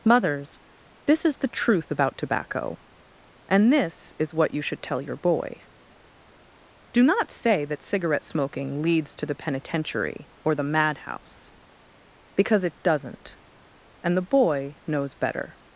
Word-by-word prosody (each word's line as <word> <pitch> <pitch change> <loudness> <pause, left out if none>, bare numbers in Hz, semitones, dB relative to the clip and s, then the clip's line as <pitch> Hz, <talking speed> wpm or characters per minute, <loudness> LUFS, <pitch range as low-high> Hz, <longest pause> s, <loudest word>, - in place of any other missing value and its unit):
Mothers, 155 -12 +3 0.5
this 310 +3 +4
is 305 -4 +3
the 270 - -1
truth 210 -8 +1
about - - +1
tobacco, - - -3 0.7
and 205 +5 +6
this 255 - 0
is 155 0 -2
what 160 0 +2
you 150 - -2
should - - -4
tell - - -3
your 145 - -7
boy. 175 -1 -1 1.3
Do 245 - +6
not 260 - +4
say 210 -11 +2
that 150 0 -6
cigarette 170 -7 0
smoking 140 -1 -3
leads 160 -2 +1
to - - -5
the 145 -1 -3
penitentiary 155 +2 -4 0.2
or 155 0 +2
the 145 - -2
madhouse, 155 0 -2 0.8
because 200 0 +4
it 175 -3 -1
doesn't, 160 -5 -2 0.6
and 175 +1 +1
the 185 - +1
boy 150 - +2
knows 140 -3 -2
better. - - -4
160 Hz, 140 wpm, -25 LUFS, 145-200 Hz, 1.3 s, and